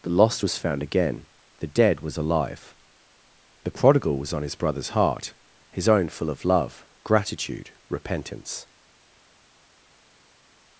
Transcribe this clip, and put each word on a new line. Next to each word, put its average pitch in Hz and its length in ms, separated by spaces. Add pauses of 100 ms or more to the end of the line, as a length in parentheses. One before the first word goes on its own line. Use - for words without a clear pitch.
The 87 60
lost 101 340
was - 160
found 73 240
again. 73 460 (320)
The - 80
dead 101 320
was 76 180
alive. 78 600 (880)
The 87 60
prodigal 127 460
was 71 160
on 76 100
his 73 120
brother's 69 360
heart, 87 440 (380)
his 92 160
own 101 180
full 78 240
of 71 140
love, 90 400 (180)
gratitude, 87 680 (180)
repentance. - 760 (2250)